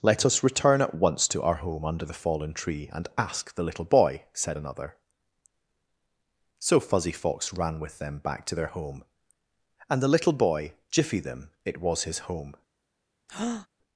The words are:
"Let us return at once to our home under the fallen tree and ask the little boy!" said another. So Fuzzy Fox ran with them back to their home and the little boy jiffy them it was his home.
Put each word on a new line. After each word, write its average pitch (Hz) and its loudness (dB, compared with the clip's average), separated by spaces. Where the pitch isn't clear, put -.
"Let 107 4
us - 4
return 139 4
at - 0
once 82 2
to - -2
our 82 2
home 80 -6
under 80 -2
the 73 -10
fallen 78 -2
tree 76 -6
and 85 -8
ask - -6
the 90 -4
little 82 -4
boy!" 85 6
said 76 -4
another. 73 -8
So - 2
Fuzzy 87 0
Fox - -4
ran 82 -4
with 76 -10
them 73 -8
back - -6
to - -6
their 82 -2
home 73 -10
and 131 0
the 135 2
little 160 4
boy 80 2
jiffy 147 2
them 69 -10
it 80 -6
was 85 0
his - -8
home. 73 -8